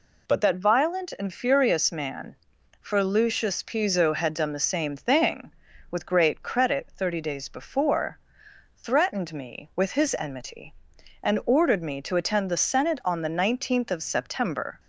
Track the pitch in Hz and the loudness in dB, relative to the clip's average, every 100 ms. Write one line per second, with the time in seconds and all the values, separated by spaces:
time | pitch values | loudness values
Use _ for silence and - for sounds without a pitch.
0 | _ _ - 165 202 185 202 240 320 370 | _ _ -2 2 2 2 4 4 4 0
1 | 370 - 196 - 247 277 254 160 - 160 | -6 -6 -8 -4 2 4 4 2 0 -2
2 | 135 80 - - _ _ _ _ - 202 | -6 -6 -12 -16 _ _ _ _ -2 0
3 | 190 208 233 - 214 180 - 220 214 180 | 2 2 2 0 -2 -4 -6 -2 0 2
4 | 160 151 165 156 151 147 - 175 151 143 | 2 2 -2 0 -2 -2 -2 -2 -4 -4
5 | - 294 220 - 156 - _ - - 175 | 2 2 2 -2 -16 -20 _ -20 -8 -8
6 | - 180 160 - - 240 247 143 - - | 0 4 4 2 -4 0 0 0 -4 -4
7 | 185 170 156 139 - 135 - 262 302 190 | -4 -2 -4 -6 -8 -14 -4 0 2 2
8 | - - _ _ - - _ _ - 262 | -2 -8 _ _ -20 -20 _ _ 0 2
9 | 370 202 170 156 127 - - - 190 277 | 2 -2 -6 -6 -10 -14 -8 -2 0 0
10 | 302 - 151 131 - - - - - - | 0 0 -4 -8 -12 -16 -18 -20 -20 -20
11 | - - 208 214 - 269 330 196 160 139 | -20 -6 -2 0 2 4 4 2 0 -6
12 | - 180 - 214 190 170 - 262 311 302 | -2 -2 0 -2 0 -2 0 2 2 0
13 | 185 170 156 170 196 247 - 247 233 170 | -2 -2 -2 0 0 -2 -2 -2 0 -4
14 | - - - - 214 127 - - | -2 -4 -4 -4 -2 -2 -6 -10